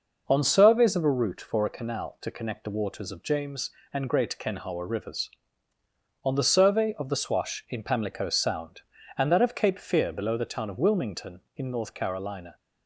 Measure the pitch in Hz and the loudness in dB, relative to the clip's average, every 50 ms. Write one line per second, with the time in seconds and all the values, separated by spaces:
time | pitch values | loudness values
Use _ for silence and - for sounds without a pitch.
0 | _ _ _ _ _ - 139 143 139 - - 196 196 214 233 226 240 202 - 180 | _ _ _ _ _ 2 2 4 4 4 6 8 8 8 8 8 4 4 4 2
1 | 156 151 135 123 120 98 87 - - - - 107 104 101 - - 120 117 117 104 | 2 2 4 4 2 0 0 -6 -8 -2 0 0 0 0 -2 -6 -6 -4 -4 -4
2 | 85 - - _ - 113 - - 117 113 104 - _ 113 101 107 104 101 - - | -6 -8 -10 _ -8 -8 -6 -4 -6 -6 -6 -6 _ -4 -2 -2 -2 -2 -4 -6
3 | 101 92 101 87 _ - 147 143 143 143 143 135 - - _ - _ _ - 139 | -10 -10 -10 -10 _ -2 -2 -2 -2 -6 -8 -8 -10 -10 _ -20 _ _ -4 -4
4 | 139 127 - 139 120 - - _ - - 104 90 - 95 90 87 87 92 113 104 | -2 2 2 2 2 0 -4 _ -6 -6 -6 -4 -6 -6 -6 -6 -4 -4 -4 -4
5 | - - - - - - _ _ _ _ _ _ _ _ _ _ _ _ _ _ | -4 -6 -8 -8 -10 -10 _ _ _ _ _ _ _ _ _ _ _ _ _ _
6 | _ _ _ _ _ 135 135 139 135 - - 185 190 202 202 220 220 220 - - | _ _ _ _ _ -2 0 2 2 4 6 6 6 6 6 2 0 0 -2 -6
7 | 135 131 139 - - - 113 92 - - - - _ _ 127 113 104 - 131 117 | -4 -4 -4 -4 -2 -2 -2 -2 -2 -2 -8 -12 _ _ -8 -8 -2 -2 -2 -2
8 | 107 98 - - 101 87 87 - - - 92 82 82 - - - _ _ _ - | -2 -4 -4 -4 -4 -2 -2 -2 0 -2 -2 -4 -8 -12 -16 -20 _ _ _ -20
9 | - - - - 135 147 165 185 240 226 - - - 196 185 - - - - 165 | -20 -12 -4 -2 0 2 4 2 2 0 0 0 0 0 0 -2 -6 0 0 2
10 | 110 85 80 98 98 110 117 117 120 - - 127 113 104 92 104 147 202 214 185 | 2 0 -2 -4 -2 -2 -2 -2 -4 -4 -4 -6 -6 -6 -2 0 2 2 2 2
11 | 131 107 90 - - 95 90 92 _ _ _ - 135 131 123 120 110 - _ - | -2 -4 -6 -8 -10 -12 -14 -16 _ _ _ -8 -6 -4 -4 -4 -4 -6 _ -4
12 | 113 98 92 95 95 101 101 95 87 85 82 _ _ _ _ _ _ | -4 -4 -2 -4 -4 -6 -8 -8 -12 -16 -18 _ _ _ _ _ _